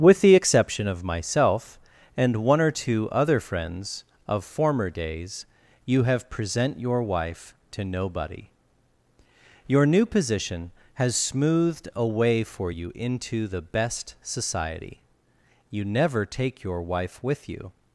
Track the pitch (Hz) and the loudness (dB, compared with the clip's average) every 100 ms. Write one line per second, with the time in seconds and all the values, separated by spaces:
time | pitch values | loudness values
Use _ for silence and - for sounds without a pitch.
0 | 165 190 202 185 - 123 107 - 104 87 | 8 8 8 8 8 4 4 -2 -4 -4
1 | 90 85 - 151 120 104 - - - - | -4 -4 -2 2 2 2 -4 -20 -20 -20
2 | - - 127 113 113 151 160 - - 110 | -12 0 0 2 2 4 2 0 -2 -2
3 | 107 120 151 131 - 90 82 87 101 - | 0 0 2 0 0 -6 -4 -8 -10 -14
4 | _ _ - 104 - - 156 135 95 82 | _ _ -4 -4 -4 -2 0 0 -2 -4
5 | 80 80 90 - - _ _ _ - 131 | -6 -6 -10 -14 -18 _ _ _ 0 2
6 | 123 123 - - 104 120 131 - 123 123 | 2 0 -2 -8 -4 -2 -2 -4 -4 -2
7 | 113 87 82 82 - _ _ - 95 92 | 0 -2 -2 -8 -18 _ _ -8 -4 -4
8 | 95 87 78 - 104 _ _ _ _ _ | -4 -4 -8 -10 -18 _ _ _ _ _
9 | _ _ _ _ - - - 139 143 180 | _ _ _ _ -20 -20 0 4 6 4
10 | 226 214 131 101 - 87 87 - _ - | 4 0 0 -2 -4 -8 -10 -16 _ -2
11 | 127 117 - 131 151 165 170 156 - - | -2 0 -4 0 2 2 0 -2 -10 -4
12 | 117 107 117 113 110 - 92 85 85 - | -2 2 2 2 -2 -6 -6 -6 -10 -6
13 | 120 123 - 113 107 92 80 110 120 - | -6 -6 -4 -4 -4 -6 -4 -2 -2 -4
14 | - - - - - 92 80 82 - - | -12 -16 -10 -6 -4 -4 -6 -8 -12 -18
15 | _ _ _ _ _ _ _ 104 101 110 | _ _ _ _ _ _ _ -6 -2 0
16 | 160 120 101 - 131 - 98 87 85 90 | 0 0 -4 -4 -6 -6 -8 -6 -4 -4
17 | 90 - 123 147 - - 95 _ _ | -4 -6 -6 -6 -8 -12 -14 _ _